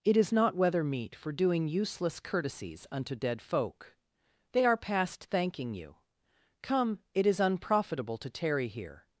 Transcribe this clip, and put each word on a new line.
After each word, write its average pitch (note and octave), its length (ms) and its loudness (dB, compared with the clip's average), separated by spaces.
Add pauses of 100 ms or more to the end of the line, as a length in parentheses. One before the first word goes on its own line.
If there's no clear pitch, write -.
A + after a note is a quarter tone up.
"It A3 140 4
is A3 160 4
not A3+ 220 2
weather F3 280 2
meet C3 320 -4
for - 160 -8
doing E3+ 360 2
useless F3 520 -2
courtesies A#2+ 720 -6
unto C#3 240 -4
dead A#2+ 260 -2
folk. - 540 -4 (560)
They B3 140 2
are A#3 120 4
past G3 480 -2
thanking F3 480 -2
you. D#2 240 -12 (640)
Come B3 380 0 (140)
it F#3+ 120 2
is G3+ 140 4
unprofitable F#3 800 0
to C3 120 -10
tarry C#3+ 380 -2
here." F2 400 -10 (120)